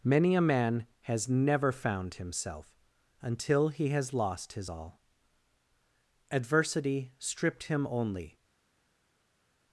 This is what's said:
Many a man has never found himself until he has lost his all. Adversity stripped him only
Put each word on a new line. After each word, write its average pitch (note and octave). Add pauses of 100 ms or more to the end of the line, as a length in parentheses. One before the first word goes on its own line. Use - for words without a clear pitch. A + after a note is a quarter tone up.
Many D#3
a F3+
man A#2+ (140)
has A2+
never C3+
found G2
himself F2 (420)
until C#3+
he D3
has C#3
lost G2+
his F#2
all. D#2+ (1300)
Adversity C#3
stripped -
him C#3+
only G2+ (1300)